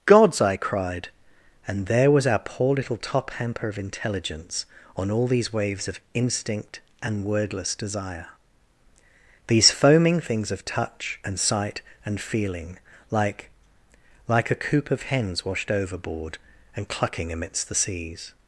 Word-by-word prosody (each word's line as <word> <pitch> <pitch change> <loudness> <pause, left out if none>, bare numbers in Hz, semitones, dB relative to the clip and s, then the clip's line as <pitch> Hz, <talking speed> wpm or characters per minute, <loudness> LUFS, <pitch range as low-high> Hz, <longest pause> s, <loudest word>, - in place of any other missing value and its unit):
"Gods!" 210 -4 +9
I 100 -2 +4
cried, 90 -3 -4 0.6
"and 100 0 -4
there 125 +6 +5
was 145 -1 +6
our 135 - +3
poor 130 +2 0
little 130 -3 -2
top 130 +5 -3
hamper 120 -1 -5
of 105 - -7
intelligence 95 -4 -5 0.3
on 95 +3 -3
all 120 +3 +1
these 120 -4 +1
waves 100 -2 -3
of - - -8
instinct 120 -3 -2 0.2
and 105 -3 -4
wordless 105 -3 -2
desire, 95 -5 -7 1.2
these 110 -3 +10
foaming 165 +4 +6
things 110 -7 -3
of 95 0 -8
touch - - -4
and 95 - -5
sight 105 +1 +1 0.2
and 105 -1 -4
feeling, 95 -5 -5 0.3
like, 105 -2 -2 0.8
like 115 0 +2
a - - +4
coop 150 0 -1
of 135 -1 -1
hens 110 -11 -2
washed 95 +2 -3
overboard 85 -5 -5 0.4
and - - -6
clucking 85 0 -3
amidst 80 +1 -4
the - - -9
seas." 85 -1 -2
105 Hz, 145 wpm, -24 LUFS, 95-120 Hz, 1.2 s, these